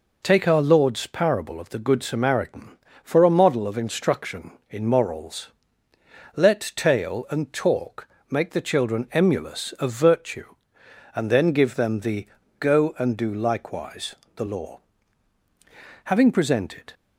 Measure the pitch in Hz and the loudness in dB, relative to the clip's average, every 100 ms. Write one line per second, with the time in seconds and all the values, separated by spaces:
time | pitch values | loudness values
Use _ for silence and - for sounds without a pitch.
0 | _ _ - 190 175 156 143 165 135 117 | _ _ 2 2 4 2 4 4 4 -2
1 | - - 165 113 78 82 87 117 117 131 | -12 -4 -2 -2 -4 -12 -12 -8 0 0
2 | - 117 127 127 95 - - _ _ - | 0 -2 0 0 -2 -12 -20 _ _ -20
3 | - 165 175 170 190 120 104 107 113 - | 0 4 6 6 4 2 -6 -6 -6 -4
4 | - 139 - 92 - - _ 104 110 127 | -2 -4 -6 -14 -16 -20 _ -6 0 2
5 | 101 78 82 - - _ _ _ _ _ | 0 -6 -12 -16 -16 _ _ _ _ _
6 | _ - - - 185 214 - - 165 123 | _ -20 -14 2 2 2 -6 -2 0 2
7 | 85 98 - 151 143 - 180 - - - | -2 -8 -6 -6 -6 -2 0 -2 -6 -18
8 | - _ _ 139 175 175 - 151 120 113 | -20 _ _ -4 -4 -6 -2 -2 0 -4
9 | 123 156 185 110 76 - - - 135 117 | -2 2 2 2 -4 -12 -12 -6 -8 2
10 | 160 165 - - - _ _ _ - - | 2 2 -4 -14 -16 _ _ _ -20 -20
11 | - - 110 120 170 147 131 - 113 110 | -12 -8 0 2 2 2 2 2 -2 -2
12 | 113 104 - _ _ _ 143 151 156 - | -4 -6 -10 _ _ _ 0 2 0 -2
13 | 127 110 113 104 117 113 - 87 73 - | -4 -2 -4 -2 -2 -4 -6 -10 -10 -12
14 | - - _ - 104 101 80 64 _ _ | -14 -16 _ -10 -8 -6 -10 -16 _ _
15 | _ _ _ _ _ _ _ - - - | _ _ _ _ _ _ _ -20 -20 -20
16 | - 190 262 - 143 120 90 - - _ | -2 4 4 4 0 0 -2 -12 -20 _
17 | _ | _